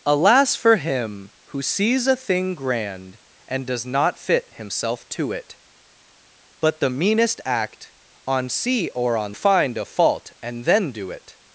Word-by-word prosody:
Alas 200 - +5
for 230 -1 +6
him 115 - -4 0.2
who 140 - -6
sees 235 - +1
a 265 - +5
thing 185 -7 -1
grand 105 - -5 0.3
And 130 0 -4
does 125 -2 -3
not 135 +3 +1
fit 485 0 0
himself - - -4
to - - -3
it! - - -9 1.0
But 155 -1 +1
the 135 - +2
meanest 215 - +2
act, 115 -4 -3 0.3
on 130 -1 -1
sea 240 - 0
or 120 -1 0
on 105 -2 -4
find 180 - +2
a - - -4
fault, - - +1
and 120 0 -8
then 195 -10 +3
do 100 -5 -8
it! - - -15
140 Hz, 155 wpm, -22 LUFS, -, 1.0 s, for